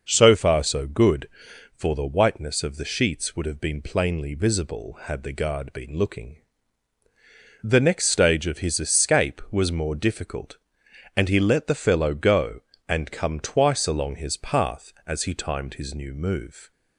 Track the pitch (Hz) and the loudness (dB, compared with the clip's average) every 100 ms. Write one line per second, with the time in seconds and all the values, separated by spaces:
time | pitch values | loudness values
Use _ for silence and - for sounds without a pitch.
0 | - - 113 107 87 78 - 73 69 78 | -2 8 8 8 4 2 0 -4 -4 4
1 | 113 71 - - - - - _ 82 69 | 4 4 -6 -20 -20 -20 -20 _ -2 -2
2 | 69 80 110 - 76 - 76 71 76 - | -2 2 2 2 -8 -6 -6 -8 -10 0
3 | 120 73 - - 78 73 80 73 - 95 | 0 0 -8 -6 -6 -4 -6 -6 -4 -2
4 | 90 82 71 73 107 104 80 60 50 - | 0 -2 -6 -2 0 0 -4 -8 -10 -14
5 | - 73 69 69 76 71 67 67 62 76 | -8 -8 -8 -4 -4 -4 -8 -12 -10 -4
6 | 101 - 58 78 _ _ _ _ _ _ | -4 -4 -16 -20 _ _ _ _ _ _
7 | _ _ _ - - _ 110 123 143 180 | _ _ _ -20 -20 _ 2 4 4 2
8 | - - 87 80 80 76 87 - 78 - | -2 4 4 4 0 -4 -4 -4 -2 0
9 | - 143 73 - - 98 92 85 76 76 | 4 2 2 -4 -4 0 0 0 -4 0
10 | 110 - - - - - _ _ _ - | -2 -2 -10 -10 -12 -20 _ _ _ -20
11 | - - 95 98 101 143 - 143 - 85 | -6 -2 2 4 4 2 0 -2 2 2
12 | 76 73 101 98 60 55 _ _ - 82 | 2 2 4 4 0 -8 _ _ -6 -4
13 | 73 - 82 78 - - 143 135 - 76 | -4 -4 -4 -4 -2 2 2 2 -2 -2
14 | 71 69 73 - - 139 73 - - _ | -4 -6 -8 -8 -2 -2 -2 -6 -18 _
15 | - - - 85 - 71 67 - 71 73 | -10 -6 -6 -6 -4 -6 -6 -10 -10 -8
16 | 69 67 90 85 58 - - _ _ | -10 -6 -4 -4 -6 -20 -20 _ _